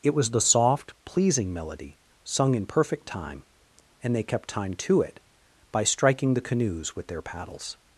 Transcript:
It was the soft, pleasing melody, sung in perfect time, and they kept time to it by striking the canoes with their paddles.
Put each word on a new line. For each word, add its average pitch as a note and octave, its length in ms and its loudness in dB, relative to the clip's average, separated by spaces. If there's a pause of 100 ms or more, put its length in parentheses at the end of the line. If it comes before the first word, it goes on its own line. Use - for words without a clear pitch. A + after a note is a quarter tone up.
It D3 120 2
was C#3 160 2
the A#2 100 2
soft, A#2+ 520 4 (120)
pleasing C3 480 0
melody, D#2+ 460 -10 (240)
sung C3+ 320 2
in G2+ 120 -2
perfect - 380 0
time, D2 380 -10 (580)
and A#2+ 140 0
they A2 80 0
kept - 240 -4
time G2 280 -6
to F#3 260 2
it - 180 -6 (520)
by A2 120 0
striking C3+ 500 2
the B2 80 2
canoes G2+ 540 -2
with - 120 -10
their E2 140 -8
paddles. - 560 -12 (200)